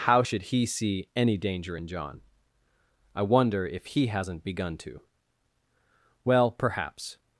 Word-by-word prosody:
How 120 +1 +7
should 115 -5 -1
he 125 +3 +1
see 105 -4 -2
any 120 -4 +4
danger 90 -3 -4
in 85 0 -9
John?" 85 -5 -9 0.9
"I 100 - -1
wonder 110 -3 +4
if 90 0 -8
he 145 -3 +2
hasn't 95 -6 -5
begun 90 -4 -5
to?" - - -14 1.3
"Well, 125 -2 +6
perhaps. - - -4
100 Hz, 140 wpm, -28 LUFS, 90-120 Hz, 1.3 s, How